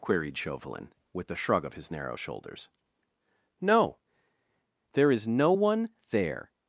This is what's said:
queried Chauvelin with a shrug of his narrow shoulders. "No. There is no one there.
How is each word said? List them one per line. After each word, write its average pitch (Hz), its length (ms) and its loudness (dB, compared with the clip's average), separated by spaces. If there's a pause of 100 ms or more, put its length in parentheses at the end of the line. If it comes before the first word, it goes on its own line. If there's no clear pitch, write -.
queried 78 360 -2
Chauvelin 67 540 -10 (220)
with 87 180 -10
a 85 40 -6
shrug 92 280 0
of 69 100 -10
his 80 200 -12
narrow 67 260 -8
shoulders. - 540 -12 (880)
"No. 196 380 4 (960)
There 143 180 6
is 113 160 2
no 135 240 4
one 208 380 2 (220)
there. 85 400 -2 (180)